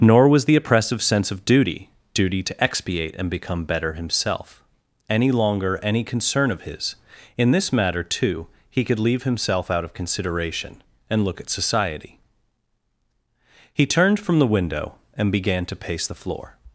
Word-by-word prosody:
Nor 115 +4 +9
was 145 -1 +6
the 155 - +6
oppressive 115 -5 +3
sense 105 -3 +3
of 100 -1 -9
duty 120 -6 +3 0.2
duty 95 -2 +1
to - - -3
expiate 85 -4 -1
and 90 -1 -3
become 85 -2 -5
better 80 0 -2
himself, 85 0 -3 0.5
any 120 +5 +3
longer 105 -6 +1
any 110 +3 0
concern 120 +4 +1
of 90 - -7
his; - - -6 0.4
in 120 +1 +4
this 185 -6 +1
matter, 90 -7 +1
too, - - -2 0.2
he 130 - -1
could 125 -3 0
leave 120 +3 0
himself 105 -8 -1
out 85 -1 0
of 85 - -12
consideration, 85 -2 -4 0.3
and 110 -2 +1
look 90 - -5
at - - -17
society. - - -2 1.5
He 145 - +4
turned 195 +7 +4
from 175 -6 +2
the 140 - +5
window, 95 -7 -2 0.2
and 100 -1 0
began 95 -3 0
to - - -8
pace - - -4
the - - -6
floor. - - -10
105 Hz, 165 wpm, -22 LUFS, 90-125 Hz, 1.5 s, Nor